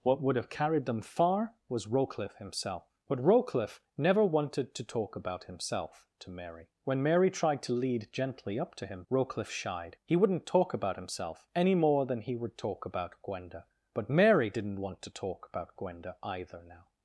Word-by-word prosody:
What 130 Hz, +2 st, +4 dB
would 135 Hz, -2 st, +2 dB
have 120 Hz, 0 st, -1 dB
carried 150 Hz, -2 st, +1 dB
them 115 Hz, -4 st, -2 dB
far 195 Hz, -, +2 dB, 0.2 s
was 115 Hz, -5 st, -3 dB
Rowcliffe 135 Hz, +4 st, -1 dB
himself. -, -, -6 dB, 0.2 s
But 135 Hz, -2 st, -1 dB
Rowcliffe 215 Hz, -, +4 dB, 0.2 s
never 190 Hz, +9 st, +6 dB
wanted 150 Hz, -7 st, +1 dB
to 130 Hz, -, -6 dB
talk 110 Hz, -3 st, -4 dB
about 90 Hz, 0 st, -6 dB
himself 90 Hz, -2 st, -6 dB
to -, -, -14 dB
Mary. 85 Hz, -2 st, -13 dB
When 135 Hz, 0 st, 0 dB
Mary 175 Hz, +5 st, +6 dB
tried 165 Hz, -7 st, +1 dB
to 125 Hz, -, -1 dB
lead 120 Hz, -3 st, -1 dB
gently 125 Hz, -5 st, -4 dB
up -, -, -4 dB
to -, -, -8 dB
him, 95 Hz, -3 st, -12 dB
Rowcliffe 130 Hz, 0 st, 0 dB
shied. 85 Hz, -1 st, -5 dB
He 165 Hz, -, +3 dB
wouldn't 185 Hz, -3 st, +4 dB
talk 180 Hz, 0 st, +4 dB
about -, -, -2 dB
himself -, -, -8 dB
any 180 Hz, +2 st, +5 dB
more 150 Hz, -5 st, +5 dB
than 125 Hz, -3 st, -3 dB
he 125 Hz, +2 st, -4 dB
would 120 Hz, 0 st, -6 dB
talk -, -, -5 dB
about -, -, -5 dB
Gwenda. 90 Hz, -3 st, -9 dB, 0.3 s
But -, -, -4 dB
Mary 180 Hz, -, +7 dB
didn't 100 Hz, -4 st, -5 dB
want 95 Hz, -2 st, -7 dB
to -, -, -10 dB
talk -, -, -8 dB
about -, -, -8 dB
Gwenda 90 Hz, -1 st, -10 dB
either 90 Hz, -2 st, -8 dB
now. 85 Hz, -1 st, -23 dB
130 Hz, 185 wpm, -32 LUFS, 100-155 Hz, 0.3 s, Mary